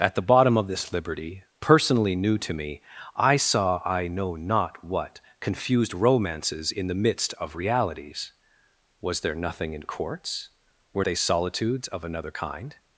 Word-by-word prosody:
At 95 Hz, -, +3 dB
the -, -, +1 dB
bottom 125 Hz, +2 st, +7 dB
of 110 Hz, -, +3 dB
this 95 Hz, -1 st, -4 dB
liberty, 90 Hz, +4 st, -6 dB, 0.2 s
personally 130 Hz, -11 st, +6 dB
new 105 Hz, +4 st, +1 dB
to 90 Hz, -, -4 dB
me, 75 Hz, -2 st, -8 dB, 0.3 s
I 140 Hz, +1 st, +6 dB
saw 90 Hz, -9 st, +3 dB
I 90 Hz, -1 st, 0 dB
know 90 Hz, 0 st, -4 dB
not 90 Hz, +3 st, -1 dB
what -, -, -5 dB, 0.2 s
confused 120 Hz, -5 st, 0 dB
romances 90 Hz, -8 st, +2 dB
in 95 Hz, -, -5 dB
the 90 Hz, -, -3 dB
midst 110 Hz, +4 st, +1 dB
of 75 Hz, -, -8 dB
realities: 100 Hz, +1 st, -2 dB, 0.7 s
was -, -, -2 dB
there -, -, -2 dB
nothing 80 Hz, -1 st, -5 dB
in 75 Hz, -1 st, -10 dB
Courts? -, -, -6 dB, 0.4 s
Were -, -, -1 dB
they -, -, 0 dB
solitudes 110 Hz, +9 st, 0 dB
of 95 Hz, -3 st, -9 dB
another 85 Hz, -2 st, -7 dB
kind? -, -, -8 dB
95 Hz, 155 wpm, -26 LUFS, 85-110 Hz, 0.7 s, bottom